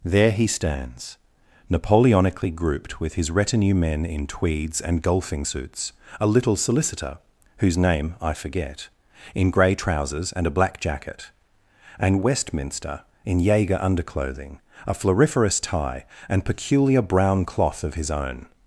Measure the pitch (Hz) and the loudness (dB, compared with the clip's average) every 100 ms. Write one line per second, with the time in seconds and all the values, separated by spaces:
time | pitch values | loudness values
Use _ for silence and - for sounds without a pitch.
0 | 87 98 110 104 110 - 82 69 64 60 | 2 4 4 4 0 0 -2 -4 -8 -12
1 | - - _ _ _ _ _ 85 - 107 | -18 -18 _ _ _ _ _ -2 4 6
2 | 127 98 92 - 98 80 82 69 - - | 8 6 4 0 -6 -2 -2 -2 -8 -6
3 | 80 - 80 85 101 113 98 95 82 76 | -6 -2 0 0 2 2 4 4 2 0
4 | 82 76 71 - 87 76 78 - 76 85 | -4 -6 -8 -2 -2 -2 -4 -6 -2 0
5 | 87 92 - 76 71 69 65 - - _ | 0 0 -2 -6 -6 -8 -10 -10 -12 _
6 | - - 107 113 117 101 - 123 160 - | -20 -2 2 2 2 0 0 0 -2 -6
7 | 69 71 _ _ _ - 98 85 90 80 | -10 -10 _ _ _ 0 0 4 2 2
8 | 78 82 80 78 - 92 69 71 - _ | -2 -4 -6 -4 -6 -6 -6 -10 -20 _
9 | _ - - - 92 95 92 98 - 78 | _ -20 -10 0 2 4 4 4 0 -2
10 | 71 73 90 92 82 73 92 - 85 71 | -2 -4 -6 -2 -2 2 0 0 -6 -6
11 | - - - _ _ _ _ _ - - | -10 -16 -20 _ _ _ _ _ -20 -2
12 | 95 98 110 139 - 76 69 - 76 73 | 0 2 2 -2 -4 -6 -6 -8 -10 -12
13 | _ _ - 90 90 107 95 92 95 87 | _ _ -2 0 4 2 2 0 0 0
14 | 80 - 67 67 69 73 _ - - - | -2 -6 -6 -6 -14 -18 _ -12 -8 -2
15 | 98 95 151 131 104 - - 85 69 64 | 2 4 4 4 0 0 -4 -4 -4 -6
16 | - - - 98 - - - 139 135 135 | -14 -20 -2 -2 -2 -6 0 2 4 2
17 | 98 92 95 98 90 - 80 - 80 82 | 2 2 4 2 0 0 -2 0 -6 -6
18 | 76 73 67 62 - _ | -4 -4 -4 -8 -16 _